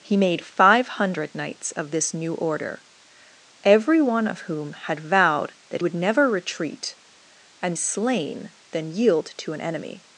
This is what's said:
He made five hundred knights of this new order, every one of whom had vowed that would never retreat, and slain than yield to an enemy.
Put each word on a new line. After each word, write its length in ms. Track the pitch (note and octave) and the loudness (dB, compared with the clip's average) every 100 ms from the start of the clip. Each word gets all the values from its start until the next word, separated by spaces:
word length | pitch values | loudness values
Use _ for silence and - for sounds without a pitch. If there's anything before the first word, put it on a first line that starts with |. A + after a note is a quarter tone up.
He 140 | - G3 | 0 2
made 260 | F#3 E3+ | 2 0
five 560 | - - F#3+ A#3 B3+ - | -4 6 6 6 2 -2
hundred 360 | G3 E3+ D#3 | -2 -2 -6
knights 360 | D3+ D3+ - - | -8 -10 -10 -10
of 180 | - D3+ | -8 -6
this 200 | D#3+ - | -4 -4
new 220 | E3 E3 | -6 -6
order, 520 | E3 E3 D3+ A2+ - _ _ _ - - - _ _ | -4 -4 -4 -8 -12 _ _ _ -20 -20 -20 _ _
every 380 | G3+ G#3+ A3+ D#4+ | 6 6 6 4
one 260 | C4+ A3+ G#3+ | 4 0 -2
of 140 | G3 | -6
whom 320 | - D#3 D3 | -8 -6 -6
had 260 | D#3 - D#3 | -10 -6 -6
vowed 540 | D#3 F#3+ F3 D3 - - _ | 0 4 4 2 -4 -10 _
that 140 | - | -4
would 140 | F3 | -2
never 360 | E3+ F3+ A3+ C#4 | 0 0 2 2
retreat, 680 | G3 - - D3 - - - _ _ _ _ _ _ | 0 -4 -6 -8 -8 -14 -14 _ _ _ _ _ _
and 140 | F3+ | -6
slain 800 | E3+ - - A#3 A#3 C#3+ - - _ _ | -4 -4 -2 -2 -2 -4 -8 -14 _ _
than 220 | E3 D#3+ | -8 -6
yield 400 | F3 A#3+ D#3+ - - | 2 4 4 0 -12
to 160 | - | -10
an 80 | D3+ | -6
enemy. 460 | E3 D#3+ - F#3+ _ | -6 -6 -10 -16 _